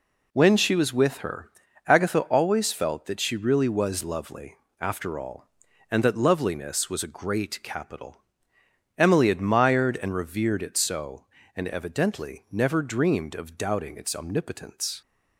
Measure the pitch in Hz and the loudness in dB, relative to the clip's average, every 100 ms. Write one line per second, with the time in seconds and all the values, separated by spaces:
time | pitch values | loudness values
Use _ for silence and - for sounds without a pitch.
0 | _ _ _ 127 170 208 - 185 139 123 | _ _ _ 4 6 6 4 2 2 2
1 | 139 - 80 - - _ _ _ - 156 | 2 0 -10 -10 -14 _ _ _ 4 4
2 | 175 165 - 127 170 214 208 - 82 78 | 6 0 4 2 4 2 0 -2 -2 -2
3 | - 98 - 113 110 139 131 104 101 92 | -6 -4 -4 -2 0 2 2 0 0 -2
4 | 80 80 71 - 71 _ _ _ 95 - | -4 -6 -6 -14 -16 _ _ _ -6 -4
5 | 95 73 65 62 _ _ _ _ _ 110 | -6 -6 -8 -12 _ _ _ _ _ 2
6 | 117 113 135 175 110 78 71 - - 90 | 2 4 2 4 2 -2 -6 -6 -4 -6
7 | 82 76 92 104 104 - - 80 76 - | -6 -8 -4 -2 -4 -10 -10 -12 -12 -14
8 | 64 _ _ _ _ _ _ _ _ - | -16 _ _ _ _ _ _ _ _ 2
9 | 175 170 117 90 101 113 127 127 131 123 | 6 6 6 4 2 4 4 4 0 -2
10 | 95 92 80 98 113 101 87 - - 87 | -4 -4 -4 -2 -2 -2 -4 -4 -4 -4
11 | 71 67 _ _ _ - 90 87 85 82 | -6 -12 _ _ _ -8 -6 -6 -6 0
12 | 190 - 73 - _ 101 131 160 139 113 | -2 -2 -12 -12 _ -2 0 0 -4 0
13 | 165 117 80 87 80 82 98 104 76 - | 0 0 -4 -10 -12 -8 -4 -2 -4 -10
14 | - - 82 120 - - - _ - - | -8 -8 -6 -6 -6 -12 -14 _ -10 -10
15 | _ _ _ | _ _ _